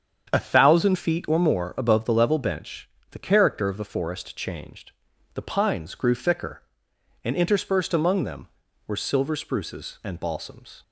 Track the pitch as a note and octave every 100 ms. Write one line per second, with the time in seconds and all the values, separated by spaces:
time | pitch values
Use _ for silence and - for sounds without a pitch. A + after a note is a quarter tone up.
0 | _ _ _ A2 - C3 C#3 E3+ G3 F#3
1 | - E3 - D#3+ F3 F#2+ F2 - A#2 A2+
2 | A#2 A2+ A#2+ D3+ A2 D#2 - - - _
3 | _ - - G#3 F3+ - G2 G2 G#2 G#2
4 | E2+ F2+ - - - E2 C#2 - - _
5 | _ _ _ - - - G#3+ G#2+ E2 -
6 | B2 B2 - E3 D2 D2 _ _ _ _
7 | _ _ A2+ C#3+ F3 F#3+ - F#3+ - E3
8 | E3 G3 G#2 C#2 B1+ _ _ _ - G#2
9 | - C3+ C#3 D3+ - A#2 - E2 - -
10 | G#2+ F2 F2 D#2+ - - - - _